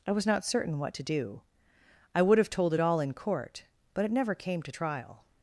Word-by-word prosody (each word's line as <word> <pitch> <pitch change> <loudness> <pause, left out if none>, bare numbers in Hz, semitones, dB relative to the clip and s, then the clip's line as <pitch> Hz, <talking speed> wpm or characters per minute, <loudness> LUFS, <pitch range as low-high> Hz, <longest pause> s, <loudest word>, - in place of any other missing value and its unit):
I - - +1
was 210 0 +1
not 215 -2 +2
certain 165 - 0
what 145 - -5
to - - -7
do. 140 -8 -4 0.7
I 175 - +5
would 215 +4 +7
have 220 - +5
told 175 -3 +1
it 160 - +3
all 165 -1 +3
in 135 -2 -2
court, - - -5 0.3
but 195 - 0
it 215 - -1
never 235 -5 +1
came 180 -3 -5
to 140 - -11
trial." 150 -6 -6
170 Hz, 230 wpm, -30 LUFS, 150-205 Hz, 0.7 s, would